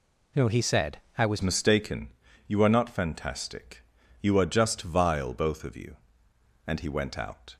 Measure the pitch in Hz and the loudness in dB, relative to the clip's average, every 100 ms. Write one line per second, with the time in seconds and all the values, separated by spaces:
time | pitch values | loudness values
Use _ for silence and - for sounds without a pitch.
0 | _ _ _ 147 120 120 - 113 76 - | _ _ _ 0 2 2 0 0 -2 -6
1 | _ - 110 104 92 - - 107 - 58 | _ -2 0 2 0 2 4 4 2 -8
2 | - _ _ - - 104 107 113 117 - | -10 _ _ -20 -4 4 6 4 2 -2
3 | 85 73 67 65 - - - - _ _ | -4 -4 -8 -8 -12 -12 -18 -20 _ _
4 | _ _ 101 98 87 110 110 - 85 85 | _ _ 2 2 4 2 0 -2 -2 2
5 | 87 76 64 62 80 76 67 55 - 71 | 2 0 -4 -2 -2 -2 -10 -14 -16 -18
6 | _ _ _ _ _ _ - 80 78 71 | _ _ _ _ _ _ -8 -6 -4 -4
7 | 69 76 52 - - | -6 -8 -10 -12 -20